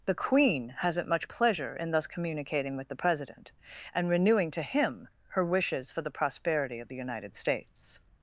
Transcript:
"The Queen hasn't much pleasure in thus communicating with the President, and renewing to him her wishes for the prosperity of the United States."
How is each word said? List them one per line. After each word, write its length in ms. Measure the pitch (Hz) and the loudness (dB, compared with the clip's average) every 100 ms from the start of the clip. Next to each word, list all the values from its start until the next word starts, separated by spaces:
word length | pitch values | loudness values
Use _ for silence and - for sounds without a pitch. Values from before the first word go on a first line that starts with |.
| - | -2
"The 80 | |
Queen 540 | 180 - 269 277 143 117 - | -2 4 6 6 2 -4 -2
hasn't 280 | 175 165 - | 0 0 0
much 220 | 165 - | -2 -2
pleasure 480 | - 233 180 123 | 2 2 2 -4
in 160 | - 165 | -4 0
thus 160 | 160 151 | 2 0
communicating 720 | - 170 156 143 147 135 135 | -2 -4 -4 -2 -2 -2 -6
with 100 | 135 | -6
the 80 | |
President, 560 | 131 180 156 135 - - _ - - - | 0 2 0 -4 -12 -18 _ -20 -18 -6
and 160 | 180 175 | -2 2
renewing 400 | 175 190 226 165 | 4 6 6 2
to 100 | 160 | -2
him 460 | 151 277 208 107 - _ _ | -2 0 0 -2 -16 _ _
her 140 | - | -2
wishes 480 | 175 185 - 139 139 | 2 2 0 -2 -2
for 100 | - | -4
the 80 | 151 | -6
prosperity 680 | - 143 - 175 156 135 117 | -2 -2 0 0 0 -2 -6
of 80 | 117 | -8
the 80 | |
United 400 | 131 127 117 101 | -8 -6 -6 -4
States." 680 | - - 123 - - - - _ _ | -2 0 -2 -4 -8 -6 -8 _ _